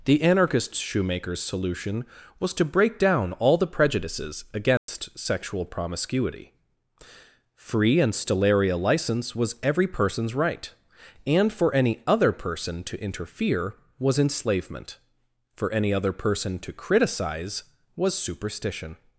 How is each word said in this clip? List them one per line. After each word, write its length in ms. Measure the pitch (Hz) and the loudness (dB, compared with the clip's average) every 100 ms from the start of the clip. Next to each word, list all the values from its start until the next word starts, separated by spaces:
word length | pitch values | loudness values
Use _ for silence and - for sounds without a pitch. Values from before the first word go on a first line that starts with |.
The 180 | - 147 | 4 4
Anarchist 500 | 160 185 185 127 - | 4 4 4 2 -2
shoemaker's 680 | - - 107 92 90 90 87 | -8 -4 -2 0 -2 -4 -6
solution 600 | - 95 95 87 104 107 123 - - _ | -6 -4 -2 -2 -4 -6 -6 -16 -20 _
was 160 | 185 | -6
to 100 | - | 0
break 320 | 156 180 226 226 | 0 2 2 4
down 360 | 190 165 92 | 2 4 0
all 240 | 87 123 170 | 2 4 4
the 100 | 175 | 2
prejudices 800 | - 151 101 80 - 76 76 - | 2 2 2 -4 -6 -8 -10 -10
against 680 | 107 107 127 - - - - | -2 2 2 0 -12 -12 -10
sexual 460 | - 95 - 98 | -4 -4 -4 -6
promiscuity. 920 | 87 - 85 85 - 127 101 - - _ _ _ _ _ - - - _ _ | -4 -4 -4 -6 -4 -2 -2 -6 -18 _ _ _ _ _ -20 -20 -20 _ _
Free 440 | _ - 113 107 160 | _ -2 2 4 4
and 120 | 131 | 2
stellaria 720 | 101 - 95 101 101 95 90 | 0 -2 2 4 4 4 2
license 560 | 95 160 - 117 120 117 | 2 0 0 -4 -4 -2
was 200 | 113 - | -2 0
every 260 | 135 147 185 | -2 0 0
person's 460 | - 98 - 113 | 2 0 0 -4
right, 380 | 123 165 - - _ _ _ - - - | 0 -2 -2 -12 _ _ _ -20 -10 2
and 240 | 165 214 | 4 4
for 220 | - 170 | 2 2
any 280 | 135 123 110 - | 4 2 0 0
other 240 | 220 151 | 4 4
person 500 | 98 92 82 - 85 | 2 -6 -6 -6 -8
to 180 | - - | -8 -6
interfere 720 | 101 92 87 - 226 101 92 - _ _ | -6 -6 -10 -4 0 0 -2 -8 _ _
was 180 | 135 131 | 0 2
enslavement, 840 | 143 - 113 95 - 67 - - _ _ _ _ _ - | 2 0 0 0 -2 -14 -14 -20 _ _ _ _ _ -6
for 120 | 98 | -2
any 200 | 107 104 | 0 2
other 220 | 98 95 | 2 0
person 460 | - 110 101 104 92 | 0 -2 0 -2 -6
to 120 | - | -8
criticize 920 | - - 202 233 - 82 80 92 - - _ _ - | -14 0 2 2 0 -6 -6 -8 -10 -14 _ _ -4
was 200 | 190 - | -4 -2
superstition. 800 | - 85 107 - 107 - 80 82 _ | -8 -6 -8 -4 -6 -6 -12 -14 _